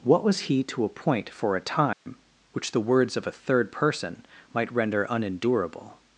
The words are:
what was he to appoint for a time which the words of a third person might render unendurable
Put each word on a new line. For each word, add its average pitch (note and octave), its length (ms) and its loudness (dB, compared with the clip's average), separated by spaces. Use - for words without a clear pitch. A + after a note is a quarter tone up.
what C3 200 6
was G3+ 180 2
he C3+ 220 0
to B2+ 200 -4
appoint A2 460 -2
for G2+ 260 -2
a F#2 60 -2
time - 540 -2
which - 180 -6
the B2+ 80 0
words B2 360 2
of A2 120 -4
a - 100 -8
third B2 340 0
person - 540 -4
might A#2 200 -2
render G#2+ 380 0
unendurable G#2 880 -2